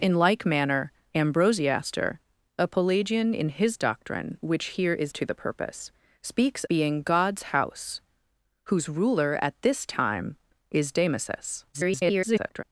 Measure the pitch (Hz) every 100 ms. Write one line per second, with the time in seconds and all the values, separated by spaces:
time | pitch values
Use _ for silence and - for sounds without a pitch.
0 | 190 170 175 220 - 147 143 139 139 _
1 | _ 156 151 151 190 214 143 131 - -
2 | - - _ _ _ - 175 - 180 190
3 | 202 220 226 220 156 143 226 226 127 110
4 | - - - - 156 165 - - 180 165
5 | 147 - 147 - - - - - - _
6 | _ _ - - 262 - - 165 151 151
7 | 143 170 190 202 - 143 - - - -
8 | _ _ _ _ _ _ - 185 151 151
9 | 226 214 143 147 143 - 247 277 - -
10 | 117 101 - - _ _ _ 151 143 -
11 | 175 127 - - - - _ 139 185 190
12 | 240 196 196 220 - - -